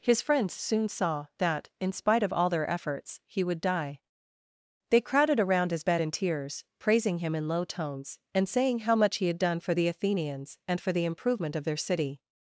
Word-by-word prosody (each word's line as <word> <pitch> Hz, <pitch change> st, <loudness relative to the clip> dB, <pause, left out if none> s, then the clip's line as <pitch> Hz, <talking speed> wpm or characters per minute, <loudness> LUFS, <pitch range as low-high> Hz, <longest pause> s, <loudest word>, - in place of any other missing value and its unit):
His 240 Hz, -2 st, +4 dB
friends 280 Hz, -, +2 dB
soon 220 Hz, -1 st, 0 dB
saw, 160 Hz, -7 st, -2 dB
that, 165 Hz, -5 st, -1 dB
in 185 Hz, 0 st, -1 dB
spite 215 Hz, +3 st, +2 dB
of 195 Hz, -, 0 dB
all 175 Hz, +1 st, +3 dB
their 160 Hz, -3 st, -1 dB
efforts, 150 Hz, -5 st, -5 dB
he 195 Hz, -3 st, -1 dB
would 175 Hz, -2 st, -3 dB
die. 155 Hz, -7 st, -2 dB, 0.9 s
They 235 Hz, -, +8 dB
crowded 285 Hz, +3 st, +3 dB
around 185 Hz, -3 st, +3 dB
his 165 Hz, -2 st, -3 dB
bed 170 Hz, 0 st, +2 dB
in 160 Hz, -1 st, -1 dB
tears, 155 Hz, -7 st, -3 dB
praising 215 Hz, -4 st, +2 dB
him 160 Hz, -2 st, -2 dB
in 155 Hz, 0 st, -3 dB
low 170 Hz, +2 st, 0 dB
tones, 145 Hz, -6 st, -7 dB
and 190 Hz, 0 st, +3 dB
saying 250 Hz, +2 st, +1 dB
how 230 Hz, +1 st, +3 dB
much 210 Hz, -2 st, +4 dB
he 190 Hz, -, 0 dB
had 170 Hz, 0 st, -1 dB
done 175 Hz, -2 st, +1 dB
for 175 Hz, 0 st, -2 dB
the 170 Hz, 0 st, +2 dB
Athenians 160 Hz, -7 st, -3 dB
and 180 Hz, 0 st, 0 dB
for 185 Hz, -, -1 dB
the 170 Hz, -1 st, +1 dB
improvement 165 Hz, -2 st, -2 dB
of 150 Hz, -, -4 dB
their 150 Hz, -1 st, -2 dB
city. 150 Hz, -6 st, -2 dB
175 Hz, 210 wpm, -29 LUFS, 160-205 Hz, 0.9 s, They